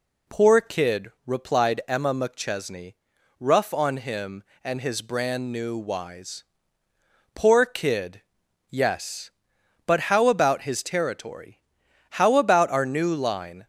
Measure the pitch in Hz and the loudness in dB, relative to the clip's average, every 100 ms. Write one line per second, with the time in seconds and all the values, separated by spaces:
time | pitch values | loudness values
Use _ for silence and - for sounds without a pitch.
0 | _ _ _ - 214 226 - - 135 107 | _ _ _ 4 6 6 2 0 2 0
1 | 101 _ - 127 - 131 117 113 - 127 | -4 _ -6 -6 0 2 2 0 -2 -2
2 | 143 131 127 - - 98 - 92 90 _ | -2 -2 -6 -6 -6 -6 -8 -14 -16 _
3 | _ _ _ _ 127 175 - 147 147 131 | _ _ _ _ 2 2 2 -2 -2 -2
4 | 127 107 98 98 _ _ 131 127 131 104 | -6 -6 -6 -10 _ _ -8 -6 -6 -8
5 | 113 120 123 127 127 117 117 117 104 92 | -6 -4 -2 -4 -6 -6 -6 -6 -4 -6
6 | 87 90 92 - _ _ _ _ _ _ | -8 -16 -16 -16 _ _ _ _ _ _
7 | _ _ _ - 214 233 247 - 151 110 | _ _ _ 0 4 6 4 -2 -2 -2
8 | 92 98 _ _ _ _ _ 127 123 85 | -4 -16 _ _ _ _ _ 0 0 0
9 | - - - _ _ _ _ _ - 170 | -10 -12 -16 _ _ _ _ _ -2 0
10 | - 202 247 190 143 139 143 123 - 180 | 2 4 4 4 2 2 -4 -8 -6 -4
11 | 151 104 - 95 - _ _ _ _ _ | -4 -6 -12 -14 -18 _ _ _ _ _
12 | _ - 196 277 214 175 175 135 135 143 | _ 2 4 4 4 4 4 0 -2 -2
13 | 170 160 123 98 87 87 | -2 -2 -2 -4 -8 -16